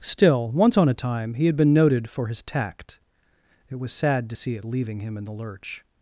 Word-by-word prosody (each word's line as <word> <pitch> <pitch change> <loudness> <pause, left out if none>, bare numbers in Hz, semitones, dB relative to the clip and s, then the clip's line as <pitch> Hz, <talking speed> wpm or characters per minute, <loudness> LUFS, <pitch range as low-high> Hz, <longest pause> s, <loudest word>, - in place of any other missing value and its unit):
Still, 135 - +3
once 210 - +3
on 175 -7 +6
a 125 - 0
time 115 -2 -5
he 155 +6 0
had 165 -2 +2
been 150 -1 +4
noted 135 -7 +4
for 120 0 -6
his 115 -1 -5
tact; - - -7 0.7
it 130 - -10
was 125 -2 -7
sad 135 -7 -1
to - - -8
see 120 +1 -4
it 110 - -13
leaving 115 -3 -6
him 110 0 -9
in 105 - -10
the 105 - -12
lurch. 105 -3 -12
125 Hz, 230 wpm, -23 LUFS, 115-145 Hz, 0.7 s, on